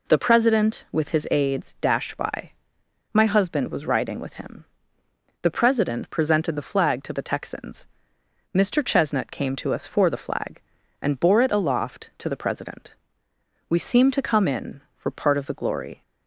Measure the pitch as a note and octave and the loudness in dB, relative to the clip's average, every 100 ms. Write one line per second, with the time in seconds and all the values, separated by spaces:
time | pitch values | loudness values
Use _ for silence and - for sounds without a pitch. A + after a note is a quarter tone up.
0 | _ D3+ - A#3 A3+ G#3+ A3 - - D#3+ | _ 0 4 4 4 2 0 -2 -6 -4
1 | D3+ D#3 D3+ D3 C#3 C3+ - - C3 A#2+ | 0 -2 0 0 0 -2 -6 -4 0 0
2 | - - - - - _ _ _ _ _ | -2 -6 -6 -6 -10 _ _ _ _ _
3 | _ G#3+ A3 G3+ F#3 D3 B2+ C#3+ D3 A#2 | _ 2 4 2 2 -2 -2 -4 -2 0
4 | - G2 - - - - - _ _ _ | 0 -6 -10 -12 -14 -16 -20 _ _ _
5 | _ _ _ _ E3+ - A#3+ B3+ F3+ A#2+ | _ _ _ _ -2 2 2 4 0 -2
6 | - - D3+ D#3 D#3+ D3 - G3+ D#3+ C3 | -4 -4 2 2 0 -6 -2 0 2 0
7 | - C#3+ - C#3+ - - - - - _ | -4 -8 -4 -6 -4 -12 -12 -14 -20 _
8 | _ _ _ _ _ F3+ G3 - C4 F#3+ | _ _ _ _ _ 0 2 0 2 2
9 | D#3 C#3 - - C3+ C3+ C#3 B2+ - - | 2 -2 -4 -4 -4 -2 -2 -4 -2 2
10 | F#3 C#3 - - - - _ _ _ _ | 2 0 -6 -6 -6 -12 _ _ _ _
11 | D3 C3+ F3 G#3 B3+ G#3+ E3+ A#2+ A#2 - | -4 2 4 4 2 0 0 -2 -2 -8
12 | - _ D#3+ C#3+ - A2 - - - _ | -20 _ -6 -4 -4 -4 -10 -14 -20 _
13 | _ _ _ _ _ _ _ E3+ - A#3+ | _ _ _ _ _ _ _ -2 2 4
14 | C4 C4 - G#3+ F3 B2 - C#3 _ _ | 4 2 0 2 2 -2 -6 -14 _ _
15 | C#3 - D3+ C#3+ C3+ - A#2 D2 C2+ - | -8 0 0 2 -2 -4 -2 -4 -6 -14
16 | _ _ | _ _